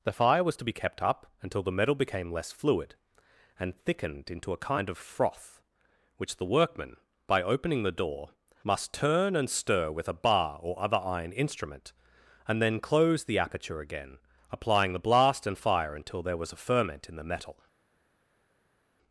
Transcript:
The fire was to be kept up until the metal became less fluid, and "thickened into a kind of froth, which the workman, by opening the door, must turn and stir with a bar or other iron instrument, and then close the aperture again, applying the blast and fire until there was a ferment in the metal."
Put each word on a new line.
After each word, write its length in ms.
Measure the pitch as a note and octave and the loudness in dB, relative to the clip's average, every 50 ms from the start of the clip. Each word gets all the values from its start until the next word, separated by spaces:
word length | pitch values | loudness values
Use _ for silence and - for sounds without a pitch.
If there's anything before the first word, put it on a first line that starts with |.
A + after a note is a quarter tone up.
| _ | _
The 100 | A2 G2+ | -4 2
fire 300 | - A#2+ A#2+ C#3+ F3 F3+ | 4 6 6 6 6 4
was 120 | E3 - | 0 -2
to 100 | - B2+ | -2 -6
be 80 | A#2 G2+ | -6 -6
kept 280 | - - F#2 - - | -2 -4 -4 -2 0
up 260 | F2+ G2+ C3 - - - _ _ - | 0 0 0 0 -6 -20 _ _ -12
until 180 | F#2+ - G#2 | -6 -4 -2
the 100 | F2+ F#2+ | -2 0
metal 220 | F#2 F#2+ G#2+ C3 D3 | 0 2 2 2 2
became 380 | C#3 C3+ - - F#2+ F2 E2+ | 0 0 -2 -2 -6 -6 -4
less 200 | E2+ E2 E2 - | -6 -6 -6 -8
fluid, 440 | - - - D3+ A#2+ E2+ - - - _ _ _ _ _ _ _ _ _ _ _ _ - | -12 -2 0 2 2 2 0 -6 -14 _ _ _ _ _ _ _ _ _ _ _ _ -6
and 180 | F#2+ F#2 F#2 _ _ | -6 -6 -6 _ _
"thickened 480 | - E3+ - - E2 D2 C#2+ C#2+ - | -4 -2 -2 -4 -6 -6 -10 -10 -10
into 200 | F2+ E2 - G#2 | -10 -8 -6 -6
a 140 | F2+ - - | -6 -6 -4
kind 240 | - C#3 G2+ G2+ F#2+ | -2 -2 -2 -2 -4
of 80 | F2 | -8
froth, 640 | - - - - - B2+ G2 - - - - - - _ _ _ _ _ _ _ _ _ _ _ | -10 -12 -14 0 2 2 2 2 -4 -20 -20 -20 -20 _ _ _ _ _ _ _ _ _ _ _
which 200 | _ F#2+ - - | _ -8 -8 -6
the 80 | _ F#2+ | _ -2
workman, 520 | F2+ G#2+ D#3 E3+ - - E2+ D2 B1+ - _ _ _ _ _ _ | 0 4 2 2 2 0 -10 -10 -10 -12 _ _ _ _ _ _
by 160 | - G2 F#2+ F2+ | 2 2 2 4
opening 400 | F#2+ A#2+ - - F3 D#3 B2+ G#2 | 2 0 0 0 -2 0 0 0
the 80 | F#2+ | 0
door, 400 | E2+ - F#2+ D#2+ C#2+ C#2+ D2 - _ _ _ _ _ _ _ | 0 0 -2 -2 -4 -6 -10 -14 _ _ _ _ _ _ _
must 300 | G#2 G2 - - - - | 0 0 0 -2 -10 -4
turn 420 | - D3 D3 D#3 F3 F#3+ G3+ F#3+ | 0 0 2 2 2 2 2 2
and 120 | D#3 C3+ | 0 0
stir 440 | - - - - - G#2+ F#2 E2 D#2 | 0 -2 -4 0 2 2 2 2 0
with 180 | D#2 E2 E2 F#2+ | -2 -4 -4 -6
a 100 | E2+ E2 | -6 0
bar 400 | - A#2 G#2+ F#2+ E2 D2+ D2 D#2 | 2 4 4 4 4 0 -4 -6
or 200 | E2+ E2+ F2+ F#2 | -6 -6 -4 -2
other 180 | G2 G#2 A2 | 0 0 0
iron 340 | G2+ F#2 F#2+ F2+ E2+ E2 E2+ | 0 0 -2 -4 -4 -4 -6
instrument, 600 | F2+ B2+ C#3+ D3 - - - D2+ C#2+ C#2 _ - _ _ _ _ _ _ _ _ - _ _ | -2 -2 -2 -2 -2 -8 -8 -10 -10 -14 _ -20 _ _ _ _ _ _ _ _ -20 _ _
and 160 | - A2 A2 A2+ | -2 0 2 2
then 160 | A2 A2 A2 | 2 2 0
close 460 | - - D3+ D3+ E3 E3 E3 D3 - | -2 2 4 4 6 4 4 0 0
the 120 | - G#2+ | 0 0
aperture 420 | F#2+ E2+ - - F2 - - E2 D#2 | 0 0 0 -4 -10 -8 -8 -8 -8
again, 380 | D2+ C#2+ D#2 D2 C#2 C2+ C2+ - _ _ _ _ _ _ | -8 -8 -10 -10 -10 -12 -16 -20 _ _ _ _ _ _
applying 440 | - - - A#2 G#2+ G2+ G2 F#2+ F2+ | -12 -6 0 2 4 4 4 4 0
the 60 | F2+ | -2
blast 460 | - A2 A#2+ B2 C3 C#3 C3+ - - | 2 6 6 8 8 6 4 2 -4
and 140 | G#2 F#2+ - | -6 -6 0
fire 340 | - A2 F#2+ F2 D#2+ D2+ D2 | 2 2 4 4 2 -2 -6
until 300 | D2+ D2+ - - F#2 E2 | -10 -10 -8 -8 -4 -2
there 140 | F2+ F2 | -2 -2
was 140 | E2 E2 - | -2 -4 -6
a 100 | E2+ - | -8 -12
ferment 460 | - - B2 B2 A2 F2 C#2+ C#2 - | -2 0 2 2 2 0 -4 -10 -14
in 80 | - E2+ | -12 -12
the 80 | D#2 D#2 | -10 -6
metal." 380 | D#2+ E2+ - - - - _ _ _ _ _ _ _ _ _ _ _ _ _ _ _ _ _ _ _ _ _ _ _ _ _ _ _ _ _ _ _ | -6 -6 -6 -6 -14 -16 _ _ _ _ _ _ _ _ _ _ _ _ _ _ _ _ _ _ _ _ _ _ _ _ _ _ _ _ _ _ _